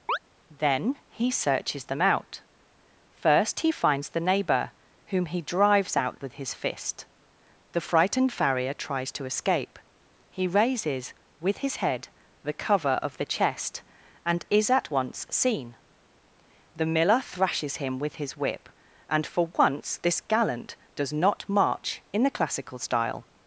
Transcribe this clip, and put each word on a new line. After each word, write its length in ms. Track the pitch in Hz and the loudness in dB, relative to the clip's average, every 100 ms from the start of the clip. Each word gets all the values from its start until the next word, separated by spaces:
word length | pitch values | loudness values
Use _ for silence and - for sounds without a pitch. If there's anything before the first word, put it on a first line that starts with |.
| - 622 _ _ _ | -4 -6 _ _ _
Then 460 | 143 147 135 196 285 _ | -2 0 2 0 -4 _
he 200 | - 247 | -2 -2
searches 560 | - 147 135 - 139 - | 0 0 0 -2 -8 -6
them 160 | 139 | 0
out. 400 | 185 147 - - _ _ _ _ _ _ _ | 2 2 -2 -18 _ _ _ _ _ _ _
First, 480 | _ 165 151 214 - | _ 4 4 4 0
he 120 | 320 | -2
finds 380 | - 156 143 143 | 2 2 2 -2
the 100 | 165 | -2
neighbour, 520 | 170 196 180 131 127 _ _ _ - | 0 0 2 0 0 _ _ _ -4
whom 180 | 185 165 | -2 0
he 160 | 175 | -4
drives 540 | 151 180 202 202 190 143 | -2 2 4 4 2 -2
out 260 | 127 - | -2 -6
with 120 | 135 | -12
his 200 | - 135 | -8 -10
fist. 520 | - 139 - - - - _ _ _ _ _ _ | -6 -6 -6 -10 -12 -18 _ _ _ _ _ _
The 80 | 170 | -6
frightened 520 | - 165 180 - 254 | 2 2 4 2 0
farrier 420 | - 151 127 127 | 2 0 0 -2
tries 380 | 139 - 135 131 | -6 -4 -4 -4
to 140 | - 131 | -6 -6
escape. 520 | - - 165 - - _ _ _ _ _ | -4 0 0 -2 -12 _ _ _ _ _
He 180 | - 185 | -4 2
raises, 680 | 190 240 247 156 131 123 - _ _ | 2 2 0 -2 -4 -6 -16 _ _
with 180 | 175 208 | -2 -2
his 180 | 175 - | -4 -2
head, 320 | 175 127 - _ _ _ | -2 -2 -6 _ _ _
the 120 | 143 | -6
cover 460 | - - 196 139 131 | -6 2 2 4 0
of 160 | 143 - | -2 -4
the 80 | - | -6
chest, 560 | - 175 131 - - - - - - | 0 0 0 -10 -10 -18 -20 -20 -8
and 220 | 170 170 - | -2 -2 2
is 200 | 208 214 | 2 4
at 220 | 262 - | 0 2
once 360 | 139 127 - - | -2 -2 -8 -6
seen. 480 | - 254 196 120 117 _ _ _ _ _ _ _ _ _ | -2 0 -2 -6 -16 _ _ _ _ _ _ _ _ _
The 100 | - | -4
miller 360 | 160 160 170 247 | 0 2 4 2
thrashes 560 | - 180 185 - 143 - | 0 -2 -2 0 -6 -4
him 220 | 139 131 | -4 -2
with 160 | 147 | -4
his 220 | - 143 143 | -4 -8 -2
whip, 320 | 139 - - _ _ - - | -4 -4 -14 _ _ -20 -2
and 180 | 156 151 | -2 0
for 200 | - 165 | 0 0
once 520 | - 214 147 - - | 4 2 2 -8 -2
this 220 | 175 - | -2 -2
gallant 540 | - 220 202 120 113 - _ | 0 2 2 -2 -8 -16 _
does 180 | - 139 | -6 -4
not 360 | 151 185 - - | 2 2 0 0
march 540 | 202 147 123 - - _ | 2 2 0 -6 -12 _
in 100 | 208 | 0
the 80 | 269 | 0
classical 480 | - 160 - - 127 | 2 -2 -2 -8 -10
style. 460 | - 123 113 117 - _ | -2 0 0 -4 -12 _